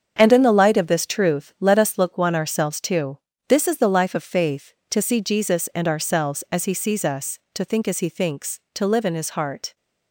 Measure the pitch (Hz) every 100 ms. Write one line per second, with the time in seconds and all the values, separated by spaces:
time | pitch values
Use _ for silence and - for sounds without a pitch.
0 | _ - 220 247 262 202 202 208 170 170
1 | - - 185 147 - _ 190 208 214 -
2 | 180 - 175 170 156 - 151 - - 175
3 | 139 139 _ _ _ 285 - 320 214 190
4 | 190 165 - 185 160 139 - _ _ 220
5 | - 240 190 208 202 175 - 170 170 156
6 | - 170 147 143 - 180 202 185 214 208
7 | 156 135 - - _ - 185 220 214 180
8 | 170 - 180 143 - - _ - 196 226
9 | 214 165 156 - 147 135 - _ _ _
10 | _